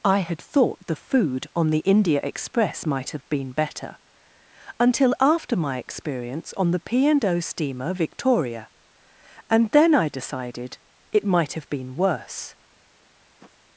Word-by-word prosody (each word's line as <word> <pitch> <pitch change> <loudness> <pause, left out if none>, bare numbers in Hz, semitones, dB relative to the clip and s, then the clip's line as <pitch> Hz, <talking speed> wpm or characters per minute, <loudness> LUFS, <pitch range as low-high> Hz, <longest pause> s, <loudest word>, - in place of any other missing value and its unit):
I 195 -1 +4
had 170 -2 -4
thought 255 -9 +1
the 160 - -1
food 150 - 0
on 165 -2 +2
the 155 0 +1
India 195 -6 +4
Express 205 - -2
might 135 -3 -2
have 150 -3 -10
been 135 -3 -3
better 155 +3 -4 0.8
until 250 +1 +4
after 285 -1 +3
my 140 -6 -2
experience 130 +2 -7
on 185 -3 +2
the 180 - 0
P. 250 - +1
And 295 -3 +4
O. 175 -4 +2
steamer 155 -2 -4
Victoria, 160 - -1 0.8
and 225 0 +4
then 310 +2 +7
I 245 - +4
decided 125 -2 -8 0.3
it 210 - +3
might 175 -7 +1
have 160 -3 -9
been 130 -3 -6
worse. 185 0 -2
170 Hz, 145 wpm, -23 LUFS, 140-220 Hz, 0.8 s, then